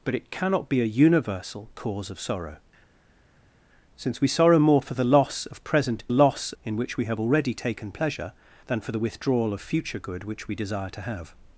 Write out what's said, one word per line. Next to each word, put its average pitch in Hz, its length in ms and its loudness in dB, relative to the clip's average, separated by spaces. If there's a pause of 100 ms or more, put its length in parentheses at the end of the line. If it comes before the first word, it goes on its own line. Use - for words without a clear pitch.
But 175 120 -2
it - 160 -8
cannot 190 360 -2
be 131 140 2
a 110 140 -2
universal 117 800 2
cause 101 340 -6
of 98 100 -10
sorrow: 82 380 -6 (1400)
since - 240 -4
we 139 80 4
sorrow 170 280 6
more 147 240 6
for - 120 -10
the 123 100 -2
loss 135 440 4
of - 180 -16
present 127 440 0
loss, 131 420 4 (120)
in 107 120 -4
which 120 220 -4
we 120 80 -2
have 110 140 -4
already 131 340 0
taken 107 380 -6
pleasure, 143 420 -6 (320)
than 120 140 -2
for - 120 -8
the 110 60 -4
withdrawal 113 560 0
of 98 80 -6
future - 380 -4
good 90 240 -8
which 107 240 -10
we 104 80 -4
desire 98 340 -6
to 101 120 -12
have. 92 340 -10 (220)